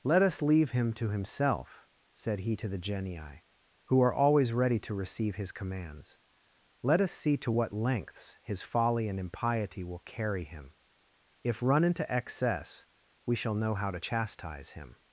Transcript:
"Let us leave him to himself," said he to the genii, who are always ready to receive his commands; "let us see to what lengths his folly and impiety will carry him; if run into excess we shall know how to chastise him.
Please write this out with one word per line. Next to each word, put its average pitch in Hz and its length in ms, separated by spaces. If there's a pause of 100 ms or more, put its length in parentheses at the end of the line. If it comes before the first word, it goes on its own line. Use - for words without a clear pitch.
"Let 165 200
us 190 180
leave 151 300
him 117 220
to 113 160
himself," 101 760 (240)
said 104 280
he 107 180
to 113 100
the 95 120
genii, 90 640 (420)
who 131 160
are 123 120
always 143 380
ready 120 280
to - 160
receive 98 400
his 98 160
commands; 90 680 (640)
"let 151 200
us 190 100
see 147 260
to - 140
what 113 240
lengths 110 720
his 101 180
folly 117 480
and 95 100
impiety 104 640
will 87 180
carry 104 440
him; 76 300 (680)
if 120 200
run 139 200
into 175 300
excess - 720 (400)
we 120 100
shall 110 200
know 110 180
how 101 180
to 90 80
chastise 85 760
him. 65 260 (160)